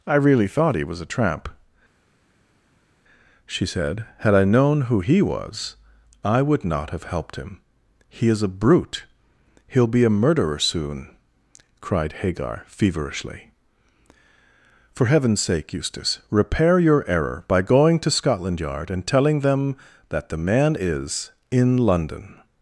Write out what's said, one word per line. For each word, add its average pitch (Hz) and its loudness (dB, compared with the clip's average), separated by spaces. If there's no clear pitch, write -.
I 151 0
really 139 6
thought 151 0
he 76 -2
was 85 -8
a 82 -10
tramp; 87 -2
she - -4
said 92 -6
had 104 2
I 98 6
known 139 2
who 117 0
he 156 2
was - -6
I 117 2
would 147 0
not 76 -4
have 85 -10
helped - -8
him. 73 -14
He - -2
is 107 2
a 101 0
brute!"' 110 0
He'll 123 2
be 120 2
a 113 4
murderer 104 2
soon!" 71 -6
cried 78 -2
Hagar, 71 -6
feverishly." - -4
For 131 0
heaven's 123 2
sake, 82 -4
Eustace, - -8
repair 160 2
your 156 4
error 76 -2
by 95 2
going 151 4
to 156 -2
Scotland 92 -2
Yard 76 -6
and 92 -6
telling 143 2
them 139 -2
that 76 -6
the 80 -6
man 123 2
is 76 -6
in 123 2
London 90 0